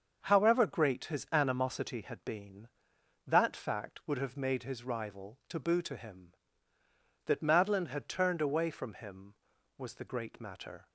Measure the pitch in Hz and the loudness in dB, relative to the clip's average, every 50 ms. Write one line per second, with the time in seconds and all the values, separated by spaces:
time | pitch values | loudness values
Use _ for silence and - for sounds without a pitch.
0 | _ _ _ _ - - 202 196 202 220 233 254 220 - - - 156 139 127 - | _ _ _ _ 2 6 6 8 8 6 6 6 4 2 4 2 2 2 2 -2
1 | - - 160 131 - _ - 156 143 135 127 127 131 127 - - 131 - 135 113 | -4 -6 -6 -6 -2 _ 2 2 4 2 2 2 0 -2 0 -4 -6 -4 -4 -8
2 | 101 - 123 107 _ 131 113 104 101 101 95 98 110 - _ _ _ _ _ _ | -6 -8 -12 -8 _ -6 -6 -6 -8 -12 -16 -16 -18 -18 _ _ _ _ _ _
3 | _ _ _ _ _ - 160 175 220 226 - - - - 113 104 117 - _ - | _ _ _ _ _ 4 4 4 4 4 -4 -6 -4 -4 -4 -4 -4 -8 _ -12
4 | _ - 143 127 139 123 - 143 135 131 135 123 123 131 135 110 117 127 120 113 | _ -4 -2 -2 -2 -4 -4 -4 -2 0 0 -2 -2 -6 -8 -6 -4 -4 -4 -4
5 | 110 104 95 98 95 101 117 _ _ _ - 160 131 170 170 175 165 - 135 107 | -4 -6 -8 -10 -12 -12 -12 _ _ _ -8 -4 0 2 0 0 0 -4 -8 -8
6 | - 110 92 92 90 87 _ _ _ _ _ _ _ _ _ _ _ _ _ _ | -10 -12 -12 -14 -18 -20 _ _ _ _ _ _ _ _ _ _ _ _ _ _
7 | _ _ _ _ _ - 147 - 160 151 156 170 185 202 208 190 180 127 127 147 | _ _ _ _ _ 0 0 2 4 6 6 6 6 4 2 0 0 -2 -4 -6
8 | - - - - 185 180 175 160 156 139 139 160 170 165 - - 139 113 101 - | -6 -6 0 0 0 0 2 0 0 2 2 2 0 0 -2 -6 -8 -8 -8 -10
9 | 113 104 95 95 98 101 101 _ _ _ _ _ _ _ _ - 135 120 - - | -12 -12 -12 -12 -16 -18 -20 _ _ _ _ _ _ _ _ -10 -10 -10 -8 -12
10 | 117 - - 120 117 110 - - 113 101 95 - - - 90 87 - _ | -10 -6 -4 -4 -4 -6 -10 -12 -12 -12 -10 -12 -12 -12 -12 -14 -16 _